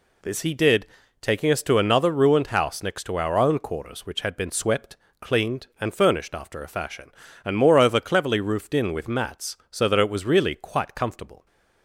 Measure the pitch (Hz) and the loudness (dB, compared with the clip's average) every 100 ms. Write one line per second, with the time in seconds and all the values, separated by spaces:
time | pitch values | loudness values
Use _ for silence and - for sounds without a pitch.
0 | _ _ - 104 165 147 156 110 - _ | _ _ -8 -6 -6 2 4 4 0 _
1 | _ _ - 110 156 147 - 117 101 120 | _ _ -4 0 2 0 2 2 4 2
2 | 170 147 139 147 - 107 73 - 98 - | 2 4 4 4 2 -2 -2 -6 -8 -8
3 | - 90 82 90 135 156 - 80 - - | -6 -4 0 2 2 0 -6 -10 -10 -14
4 | - - 104 92 90 - 110 113 - - | -12 -6 -6 -6 -6 -4 -2 -2 -4 -20
5 | _ _ - 120 110 131 - _ 107 - | _ _ 0 0 0 -4 -10 _ -6 2
6 | 196 85 - 80 69 78 73 - 76 - | 2 2 -6 -12 -12 -14 -10 -10 -10 -12
7 | - _ - - 98 101 139 151 123 110 | -20 _ -20 -12 -4 2 6 6 6 2
8 | - 185 143 107 101 107 - 147 104 80 | 0 -2 0 -2 0 -4 -2 -2 -2 -4
9 | - 123 101 - - - _ - 110 101 | -6 -6 -6 -8 -14 -14 _ -4 0 2
10 | 104 101 98 180 113 69 - - - - | 2 -2 0 0 0 -6 -6 -6 -6 -6
11 | 120 - 78 - _ _ _ _ | -6 -6 -18 -20 _ _ _ _